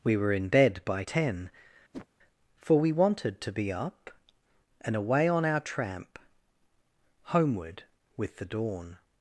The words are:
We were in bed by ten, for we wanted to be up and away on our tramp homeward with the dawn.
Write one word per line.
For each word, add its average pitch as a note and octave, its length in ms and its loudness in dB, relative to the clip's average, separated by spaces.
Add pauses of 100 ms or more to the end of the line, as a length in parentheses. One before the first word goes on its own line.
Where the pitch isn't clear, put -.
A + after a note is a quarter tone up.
We A2+ 140 2
were G2+ 160 2
in F#2+ 160 -2
bed B2+ 340 4
by F#2+ 200 -4
ten, G2 500 -4 (1080)
for D3+ 220 4
we D#3+ 140 2
wanted F3 480 0
to G#2 100 -6
be G2+ 180 -2
up G#2 400 -6 (720)
and A2+ 160 -4
away B2+ 320 2
on E3+ 160 2
our D3+ 160 0
tramp - 580 -8 (1040)
homeward G#2+ 600 0 (320)
with - 220 -6
the G2+ 80 -8
dawn. F#2 520 -6 (240)